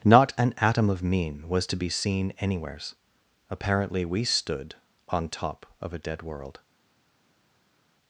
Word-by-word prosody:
Not 120 +5 +10
an 120 0 +2
atom 110 0 +4
of 95 -2 -2
mean 80 -5 -1
was 90 +1 +1
to - - -1
be 90 -1 -2
seen 95 +2 0
anywheres. 85 -8 -4 0.6
Apparently 100 -2 0
we 90 +6 -1
stood 120 - 0 0.4
on 85 -3 -1
top - - -7
of 85 - -9
a 85 - -6
dead 80 +1 -7
world. 70 -4 -11
90 Hz, 140 wpm, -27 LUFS, 80-100 Hz, 0.6 s, Not